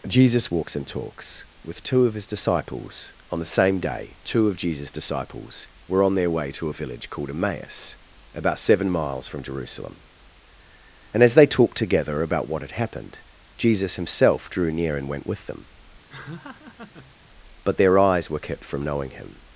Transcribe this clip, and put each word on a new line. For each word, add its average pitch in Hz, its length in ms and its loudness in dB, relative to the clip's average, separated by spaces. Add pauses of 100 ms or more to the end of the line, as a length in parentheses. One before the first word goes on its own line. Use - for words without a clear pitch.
JESUS 123 420 4
WALKS 82 260 -2
AND 71 120 -6
TALKS - 580 -8 (180)
WITH - 200 -12
TWO 127 240 2
OF 110 80 -2
HIS 104 100 -6
DISCIPLES 73 880 -2 (160)
On 85 80 -4
the 82 80 -4
same 95 340 2
day 58 440 -8
two 110 240 2
of 95 100 -2
Jesus' 73 340 -4
disciples 64 760 -6 (200)
were 92 140 2
on 98 140 4
their 90 160 2
way 78 220 -2
to 78 160 -6
a 76 60 -6
village 64 360 -10
called 71 200 -8
Emmaus, - 680 -6 (360)
about 80 260 -2
seven 95 300 4
miles 73 380 -2
from 71 160 -8
Jerusalem; 64 560 -8 (1120)
and 110 80 4
as 120 120 8
they 147 120 10
talked - 300 4
together 78 460 0
about 78 260 -2
what 76 140 -4
had 69 180 -10
happened, - 400 -8 (380)
Jesus 98 380 2
himself 90 540 2
drew 85 220 0
near 80 240 0
and 69 140 -6
went 71 180 -6
with - 200 -6
them; - 180 -12 (2000)
but 95 140 0
their 95 200 6
eyes 92 300 4
were 76 160 -6
kept - 200 -8
from 71 200 -6
knowing 71 280 -4
him. 50 280 -18 (160)